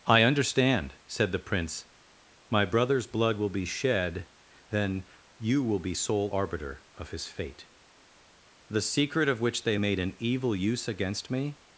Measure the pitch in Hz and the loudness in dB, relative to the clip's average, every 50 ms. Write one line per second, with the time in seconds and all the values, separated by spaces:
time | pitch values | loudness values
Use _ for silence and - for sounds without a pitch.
0 | _ - 113 113 113 123 143 143 131 - - 135 127 131 131 98 76 69 - - | _ 6 6 8 8 6 4 2 0 2 2 2 4 4 2 2 -2 -4 -10 -16
1 | - - - - 110 92 92 90 - - 107 92 82 80 - - - - - - | -16 -14 -2 0 0 0 0 -4 -2 -2 -2 -2 -2 -4 -6 -10 -14 -16 -20 -20
2 | - - - - - - - - - - 113 104 101 92 101 113 123 123 139 131 | -20 -20 -20 -20 -20 -20 -20 -20 -6 0 2 2 2 4 2 2 2 2 2 -2
3 | 110 - - 110 113 113 110 101 104 101 92 101 92 87 - - - 131 120 98 | -2 -4 0 0 2 2 2 0 -2 -2 -2 -2 -4 -4 -4 -2 0 0 2 2
4 | 90 87 85 92 87 - - - - - - - - - 107 104 101 98 95 95 | 0 -2 -4 -8 -10 -12 -20 -20 -20 -20 -20 -20 -10 -2 -2 0 0 0 -2 -4
5 | 95 - - - - - - - 113 110 131 143 131 113 104 95 85 95 85 - | -8 -12 -20 -20 -20 -20 -14 -6 -2 0 0 2 2 0 0 -2 -2 -4 -4 -4
6 | - - 110 104 101 101 101 98 98 - - 78 73 69 67 - - - - - | -2 -2 0 0 0 0 0 -2 -2 -2 -4 -8 -8 -10 -12 -14 -18 -20 -14 -14
7 | 85 - - 80 - - - - 87 69 - - - - - - - - - - | -12 -10 -10 -10 -10 -10 -8 -8 -8 -8 -10 -16 -20 -20 -20 -20 -20 -20 -20 -20
8 | - - - - - - - - - - - - - - 107 107 101 - - 143 | -20 -20 -20 -20 -20 -20 -20 -20 -20 -20 -20 -20 -14 -2 -2 -2 -2 0 0 0
9 | 143 147 - 160 151 139 131 110 117 120 113 - - 117 107 101 101 101 101 92 | 0 0 2 0 2 2 2 2 0 -2 -2 0 -2 0 0 2 2 2 2 0
10 | 90 95 95 - 117 117 123 131 127 123 107 92 95 107 123 120 - - 107 90 | 0 -4 -4 -4 -2 -2 -2 0 0 0 0 0 0 0 -2 -2 -4 -6 -4 -2
11 | 98 92 104 - - - 127 131 139 147 147 - - - - | -4 -4 -4 -6 -6 -4 -4 -4 -4 -4 -8 -12 -20 -20 -20